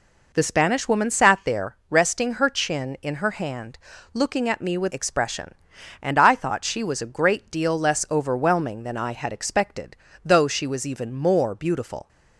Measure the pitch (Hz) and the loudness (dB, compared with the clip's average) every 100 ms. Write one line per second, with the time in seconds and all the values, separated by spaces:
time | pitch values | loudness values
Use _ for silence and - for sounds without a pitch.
0 | _ _ _ - 151 - 165 262 - 214 | _ _ _ -2 0 2 2 0 0 0
1 | 214 - 208 196 - 107 95 _ _ 160 | 0 6 6 6 0 -4 -6 _ _ 2
2 | 170 - 240 233 277 - - 151 131 139 | 2 0 -4 0 0 0 -4 -4 -4 -6
3 | 147 147 208 202 160 123 113 - - - | -8 -4 -4 -4 -8 -6 -12 -16 -20 -20
4 | - 226 277 277 233 220 185 175 190 - | -12 -2 -2 0 -2 -2 -4 -2 -4 -4
5 | - - 117 - - - _ - - - | -4 -2 -2 -6 -12 -18 _ -20 -20 -10
6 | 135 139 180 262 - 101 - 226 208 131 | 0 6 6 6 -2 -4 -4 -4 -4 -4
7 | 117 127 170 214 _ 160 160 160 156 151 | -6 0 2 2 _ -2 -2 2 0 0
8 | - 156 139 123 160 175 139 107 117 120 | 0 -2 0 0 2 2 0 -6 -8 -6
9 | 120 120 127 107 - 208 202 - 65 - | -6 -6 -8 -6 -2 -2 -2 -6 -14 -20
10 | _ - 156 175 147 - 143 135 139 131 | _ -16 4 4 4 -2 -4 -4 -6 -6
11 | 117 131 160 185 120 101 160 156 - - | -8 -2 2 2 0 -2 -4 -4 -4 -12
12 | - _ _ | -14 _ _